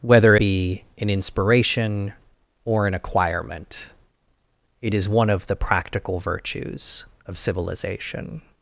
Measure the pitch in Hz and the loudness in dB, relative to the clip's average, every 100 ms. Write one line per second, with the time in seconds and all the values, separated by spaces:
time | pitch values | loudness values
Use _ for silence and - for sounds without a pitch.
0 | 120 117 110 107 104 95 90 92 - - | 8 8 8 6 4 2 -2 -4 -10 -6
1 | 104 98 - - 98 123 117 - 110 104 | -2 -2 -2 -2 4 4 4 0 -2 -4
2 | 98 - _ _ _ _ 117 110 101 92 | -6 -10 _ _ _ _ -2 0 0 -2
3 | - 98 87 85 - 82 80 - - _ | -2 0 0 -2 -8 -12 -14 -16 -16 _
4 | _ _ _ _ _ _ _ _ 117 104 | _ _ _ _ _ _ _ _ -4 -2
5 | 98 110 110 98 - 98 - 92 - 101 | 0 2 2 0 -2 -4 0 0 0 -6
6 | - 92 87 87 - - - - - - | -4 -6 -4 -6 -6 -8 -10 -8 -8 -8
7 | - _ - 90 - 90 87 87 - 95 | -10 _ -8 -2 -2 -2 -6 -6 -8 -8
8 | - - - - _ _ | -10 -10 -10 -14 _ _